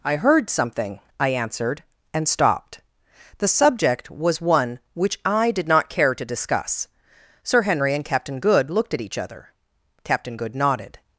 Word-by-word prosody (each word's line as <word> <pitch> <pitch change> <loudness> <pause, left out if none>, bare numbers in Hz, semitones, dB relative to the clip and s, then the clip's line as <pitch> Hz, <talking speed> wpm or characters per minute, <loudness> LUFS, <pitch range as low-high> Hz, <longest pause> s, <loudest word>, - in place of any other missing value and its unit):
"I 145 +1 0
heard 280 - +4
something," 100 -4 -2 0.2
I 135 -1 +2
answered, 120 +2 -3 0.3
and 155 0 -1
stopped. - - +1 0.6
The 205 - -1
subject 240 - +3
was 165 +1 -1
one 150 -8 +2
which 190 +4 -1
I 220 +4 +3
did 185 -7 -4
not 160 -1 +4
care 130 - +2
to 130 - -8
discuss. 120 0 -2 0.6
Sir 245 -2 +4
Henry 145 -9 +1
and 145 0 -3
Captain 135 -1 -3
Good 195 -8 +3
looked 220 +7 -1
at - - -2
each 105 -4 -8
other, - - -9 0.5
Captain 120 -2 -2
Good 115 +1 -7
nodded. 140 -1 -1
145 Hz, 160 wpm, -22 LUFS, 125-190 Hz, 0.6 s, heard